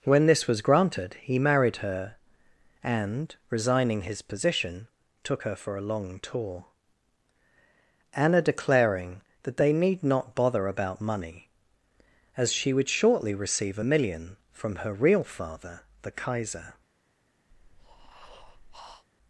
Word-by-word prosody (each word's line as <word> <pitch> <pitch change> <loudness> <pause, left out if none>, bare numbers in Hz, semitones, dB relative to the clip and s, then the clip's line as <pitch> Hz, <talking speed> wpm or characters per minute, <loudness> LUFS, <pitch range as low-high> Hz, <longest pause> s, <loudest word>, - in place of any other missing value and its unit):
When 145 +2 +6
this 160 -3 +6
was 115 -3 +1
granted 140 - +3
he 130 0 -2
married 135 -4 +4
her, 100 +2 -6 0.7
and, 115 +6 -4
resigning 120 -3 +1
his 105 +1 -7
position, 100 - -2 0.4
took - - -4
her - - -5
for 100 - -8
a 100 - -7
long 100 -3 -6
tour, 95 -6 -8 1.5
Anna 160 +5 +4
declaring 105 - +2 0.2
that 135 -2 -8
they 145 +1 +5
need 180 +2 +1
not 130 -2 0
bother 125 -6 +1
about 95 0 -4
money, 90 -6 -7 0.9
as 120 -3 +1
she 135 +1 +1
would 135 0 +1
shortly 220 - +3
receive 100 0 -2
a - - -3
million 105 - 0
from 105 -5 -7
her 105 +5 -6
real 155 - +4
father, 85 - -12 0.2
the - - -9
Kaiser. 120 -4 -6
115 Hz, 120 wpm, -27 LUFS, 100-135 Hz, 1.5 s, When